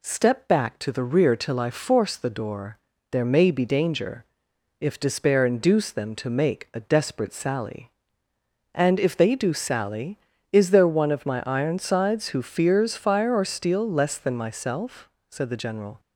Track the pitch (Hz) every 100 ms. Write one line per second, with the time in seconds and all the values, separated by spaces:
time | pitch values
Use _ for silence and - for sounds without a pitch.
0 | - - 226 269 _ 160 117 _ - 131
1 | 123 170 160 117 - 123 120 - - 254
2 | 202 - 123 107 107 101 98 107 _ _
3 | _ 131 120 143 185 135 120 139 165 156
4 | 104 110 _ _ _ _ _ _ 147 -
5 | 139 - 147 135 123 120 170 214 202 -
6 | 107 107 127 120 147 110 - 117 - 151
7 | - - 104 - 135 135 110 - - _
8 | _ _ _ _ _ _ _ - 180 185
9 | 180 - 180 262 196 147 - 120 104 107
10 | 143 208 _ _ _ 202 180 196 175 156
11 | 147 143 143 127 - 135 151 180 - 180
12 | 196 220 - 135 - - 170 196 226 -
13 | 214 202 226 233 190 - 175 185 226 156
14 | 147 - 135 123 110 - 127 131 247 -
15 | - _ _ - 131 117 120 110 104 107
16 | _